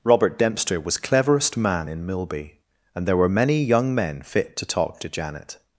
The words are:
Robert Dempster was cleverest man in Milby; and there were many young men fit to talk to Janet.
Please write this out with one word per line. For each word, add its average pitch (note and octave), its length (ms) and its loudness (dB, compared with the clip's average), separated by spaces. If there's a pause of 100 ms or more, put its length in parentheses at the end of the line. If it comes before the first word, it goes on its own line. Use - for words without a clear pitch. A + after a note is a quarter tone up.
Robert A2+ 360 4
Dempster A2 400 0
was D#2+ 180 -4
cleverest C#3+ 580 0
man F2+ 340 -2
in D#2+ 180 -8
Milby; E2+ 540 -8 (360)
and F2+ 100 -4
there F2+ 120 2
were F2+ 120 4
many C3+ 320 2
young B2+ 320 2
men D#2 280 -4
fit - 340 -4
to - 100 -8
talk - 340 -4
to - 100 -10
Janet. D2+ 500 -10 (180)